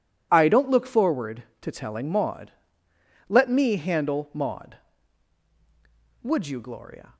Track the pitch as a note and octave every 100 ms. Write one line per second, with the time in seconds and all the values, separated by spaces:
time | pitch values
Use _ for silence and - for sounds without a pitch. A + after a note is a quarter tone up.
0 | _ _ _ E3 D#3 A3 C4+ B3+ - A#3
1 | F#3 C3+ A2 A2+ - _ - - A#2 G#2+
2 | C#3+ G3+ C#3+ - G2+ _ _ _ _ _
3 | _ _ _ G#3+ C4 B3+ C4 G3+ D#3 E3
4 | D3 C#3+ D3 D3 C3+ - - - _ _
5 | _ _ _ _ _ _ _ _ _ _
6 | _ _ A#3+ D4+ D3 B2+ B2 A2 F2 F2
7 | G2+